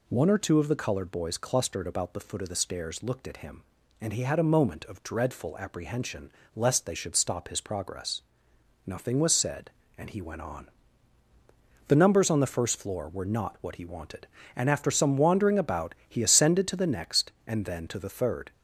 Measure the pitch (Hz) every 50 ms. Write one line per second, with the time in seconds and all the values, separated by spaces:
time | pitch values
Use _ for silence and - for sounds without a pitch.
0 | _ _ 113 117 151 185 208 208 - - 156 151 147 147 151 139 - 120 101 95
1 | 95 90 - 87 85 82 85 - - - - 127 123 - - 101 87 87 - 98
2 | 90 - _ 101 - - - 98 98 87 87 - - _ 92 87 82 80 80 -
3 | - 117 123 - - 90 - - - 76 76 76 _ _ _ _ _ _ _ _
4 | 110 110 104 120 127 131 151 170 165 156 160 160 147 104 - - - - 98 -
5 | _ - 98 110 123 127 - - - 82 - - 98 - - 85 87 78 113 123
6 | 123 - - 71 71 67 _ _ - _ _ 110 113 127 127 - _ - 82 -
7 | - 85 - - - - 95 90 - - - - _ - 107 98 95 - - -
8 | - - - - _ _ _ _ _ _ _ _ _ _ _ _ _ - 92 87
9 | - 120 123 139 160 165 - - - 90 73 67 65 - _ _ _ _ _ -
10 | - - - 104 87 80 80 78 - 78 71 71 67 - _ _ _ _ _ _
11 | _ _ _ _ _ _ _ _ _ _ _ _ _ _ _ _ _ - 143 147
12 | 175 202 196 196 185 - 165 147 139 - - 143 120 110 - - - 101 95 87
13 | 73 76 85 98 92 95 107 117 98 87 - - - 90 - - 90 87 87 82
14 | 76 - - - - _ _ - - - - - 123 139 147 - - 147 - -
15 | 160 143 139 135 147 170 180 196 202 202 208 202 170 - 92 85 80 85 - _
16 | _ _ - 123 110 - - - 151 156 175 185 190 - - 180 190 175 117 85
17 | 80 _ - - - - _ _ _ - 113 107 95 - 90 85 82 82 - 101
18 | 87 95 - - 127 117 92 71 67 - _ _